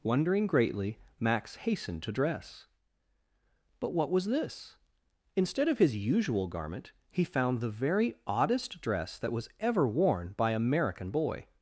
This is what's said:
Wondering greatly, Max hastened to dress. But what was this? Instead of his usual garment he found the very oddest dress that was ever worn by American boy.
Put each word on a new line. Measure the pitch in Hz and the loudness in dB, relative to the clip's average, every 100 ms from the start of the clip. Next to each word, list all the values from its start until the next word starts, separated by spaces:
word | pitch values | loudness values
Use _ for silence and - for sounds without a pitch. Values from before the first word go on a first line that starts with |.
Wondering | 110 127 160 196 208 | 2 2 2 2 4
greatly, | 139 117 101 98 110 - _ | 4 4 0 -4 -6 -18 _
Max | 113 113 - | 0 0 -2
hastened | - - 214 - 82 | -6 -2 -2 -4 -6
to | 98 | -4
dress. | 110 147 135 - - - _ _ _ _ _ _ _ _ _ _ _ | -2 0 -2 -10 -20 -20 _ _ _ _ _ _ _ _ _ _ _
But | 247 | -2
what | 175 139 | 0 2
was | 180 | 0
this? | 190 277 - - - - _ _ _ _ _ | 0 -2 -2 -10 -18 -20 _ _ _ _ _
Instead | - 185 - 302 | 0 0 2 0
of | 277 | 4
his | 165 | 4
usual | 107 104 196 185 107 92 | 4 2 2 2 0 0
garment | 85 78 101 - _ _ | -4 -6 -8 -12 _ _
he | - | -2
found | 175 139 127 123 | 0 0 0 0
the | 117 | -2
very | 107 135 196 233 - - | -2 0 2 0 -2 -4
oddest | 104 151 247 - - | 0 2 0 -4 -6
dress | - 95 82 - | -2 -2 -4 -6
that | - | -4
was | 117 - - | -4 -6 -4
ever | 226 226 127 | -2 2 2
worn | 120 185 92 87 101 | 2 2 2 -4 0
by | 113 | 0
American | 113 117 151 123 - 92 | 2 2 2 0 -2 -4
boy. | 135 143 85 - _ | -2 -2 -4 -12 _